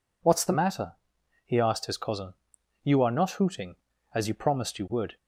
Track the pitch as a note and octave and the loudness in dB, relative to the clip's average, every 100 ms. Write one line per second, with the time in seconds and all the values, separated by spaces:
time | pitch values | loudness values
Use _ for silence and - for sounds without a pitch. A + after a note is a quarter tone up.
0 | _ _ E3 E3 - C3+ F#3 - F2+ - | _ _ 4 4 2 0 0 -2 -10 -10
1 | _ _ _ _ _ A#2+ A2+ A2 - - | _ _ _ _ _ 2 2 0 -4 -6
2 | - G#2 F#2+ - _ _ _ _ C#3 C#3 | -6 -6 -8 -16 _ _ _ _ 0 4
3 | B2 B2 F#3 - F#3+ - F#2 - _ _ | 4 2 -2 0 -2 0 -12 -14 _ _
4 | _ A2+ G#2+ G#2+ D3+ C#3 A2+ - F#2 A#2+ | _ -4 -2 0 0 0 -4 -6 -4 -4
5 | G2 - | -4 -10